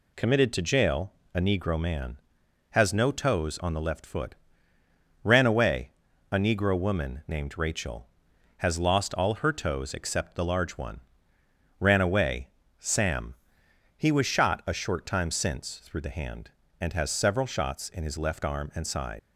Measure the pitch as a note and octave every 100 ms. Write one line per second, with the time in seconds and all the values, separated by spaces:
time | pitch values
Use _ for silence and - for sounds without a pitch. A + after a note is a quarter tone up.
0 | _ - A2 C#3 B2+ - E2+ C3+ F#2 C#2
1 | F#2 _ _ F2 F#2 G2 E2+ D#2+ E2+ D#2
2 | B1+ - _ _ _ _ _ A2+ G2+ G2
3 | B2+ C#3 C#3 G2 D#2 - F2 D#2 D#2+ D#2
4 | - D#2+ B1+ - _ _ _ _ _ _
5 | _ _ G2 B2 B2+ A2 G#2+ C2 A#1+ _
6 | _ _ _ G2 G#2 G#2 G2+ F#2 G2 F#2+
7 | C#2 C2+ - D#2+ D2 E2 D#2+ - C2+ A1+
8 | - _ _ _ _ _ F#2 E2 F2 G2
9 | - - F#2+ A2 D3+ D3+ E2 C#2 C2 -
10 | - E2+ - - F2 F2+ F2 - B1 G#1+
11 | _ _ _ _ _ _ _ _ F#2+ G2
12 | F2+ G2+ D2 A#1+ A#1+ _ _ _ - -
13 | G2 C2+ A#1 - _ _ _ _ _ _
14 | D#3 D3 B2+ - A#2+ - - - - F2+
15 | - F#2+ E2 - F#2+ B1+ - - - D#2
16 | C#2+ D2 C2 A#1 A1 _ _ _ E2 D#2
17 | C#2+ - G#2 G#2+ C3 - C2+ C2+ - -
18 | D#2 D#2 D#2 D#2 D2+ C#2+ D2 E2 D#2 D2+
19 | B1+ G#1+ _